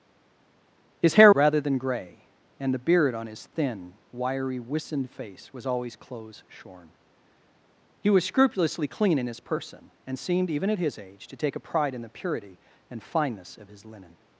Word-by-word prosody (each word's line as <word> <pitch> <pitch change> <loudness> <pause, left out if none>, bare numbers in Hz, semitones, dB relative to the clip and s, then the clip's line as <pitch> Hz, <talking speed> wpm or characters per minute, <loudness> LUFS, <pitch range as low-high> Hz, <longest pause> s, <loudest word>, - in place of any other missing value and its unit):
His 165 - +4
hair 215 -1 +12
rather 150 -1 +4
than 140 -2 0
grey, 125 -9 -6 0.3
and 135 -1 -1
the - - -2
beard 145 -1 +3
on 115 0 -7
his 110 -1 -13
thin, 110 - -5 0.2
wiry, 130 +1 -3
wizened 140 +1 -5
face 100 +5 -14
was 125 0 -12
always 125 -2 -3
close 110 -4 -14
shorn. 90 -3 -20 1.1
He 205 - +3
was 190 -3 +5
scrupulously 185 - +2
clean 180 0 +1
in 125 -2 -3
his 120 - -9
person, - - -7 0.2
and 130 0 -6
seemed, 180 +2 -1
even 155 +6 -1
at 215 -1 0
his 155 -9 -2
age, 100 -1 -16
to - - -15
take 145 -3 -2
a - - -5
pride 150 -5 -2
in 120 - -8
the 115 - -13
purity 100 - -7 0.3
and 115 -3 -11
fineness 125 - -4
of 105 -2 -20
his 105 0 -21
linen. 95 -6 -19
130 Hz, 180 wpm, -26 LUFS, 110-155 Hz, 1.1 s, hair